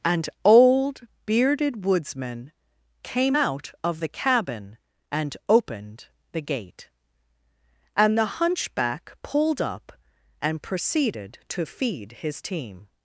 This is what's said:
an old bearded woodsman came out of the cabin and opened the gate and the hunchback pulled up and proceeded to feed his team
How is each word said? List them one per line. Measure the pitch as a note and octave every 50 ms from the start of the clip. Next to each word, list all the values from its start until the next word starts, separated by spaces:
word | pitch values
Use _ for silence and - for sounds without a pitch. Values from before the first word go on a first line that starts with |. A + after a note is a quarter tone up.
| -
an | E3+ F3 E3 D#3+ - _ _ _
old | G#3 A3 A#3+ B3+ B3+ C4 C4+ C4+ C#4+ C4+ - A#3+ - _ _ _
bearded | - G#3+ A#3 B3+ C4+ D4 C#4 D4+ D4 B3 A3 F3+
woodsman | G3 F#3+ F3 D3 - - C3+ C3 B2 A#2+ A#2 A#2+ D3+ _ _ _ _ _ _ _ _ _ _ -
came | - - B3 C4 C4+ C4
out | D4+ C#4 E3+ C3+ C#3+ - - - _
of | - F3 E3 D#3+
the | E3 D3+
cabin | - - - C4+ B3+ A#3+ F#3+ C3+ A#2+ G#2+ G2+ F#2+ A2 _ _ _ _ _ _ _
and | - D#3 D#3 D3 - - _ -
opened | A3 A#3 - - A#2 G2+ G#2 G#2 G#2+ A#2 - _ _ _ _ _
the | - E3
gate | D3 - C#3+ B2 G2+ F2 _ - - _ _ _ _ _ _ _ _ _ _ _ _ _ _ _ _ _ _ _ _ _ _
and | - G#3+ G#3+ G#3+ A3
the | A3
hunchback | G#3 - - E4+ E4+ F4+ - - - _ - B2 A#2+ B2 E3+ _ - - _
pulled | - - - D4 D#4 D#4+ D#4 -
up | E3 A2+ F#2 - _ - - _ _ _ _ _ _ _ _ _
and | - D#3 D#3+ D#3+
proceeded | - - F#3+ F3+ - - - D#4 C#4+ A#3 E3 A2 G2 G2 - - _ _
to | - - E3
feed | - - - C4 A#3+ F#3 A#2+ G2+ G#2 -
his | - - D#3 C#3+ -
team | - - F#3+ E3 C3 G#2+ F#2+ F2+ G2+ _ _ _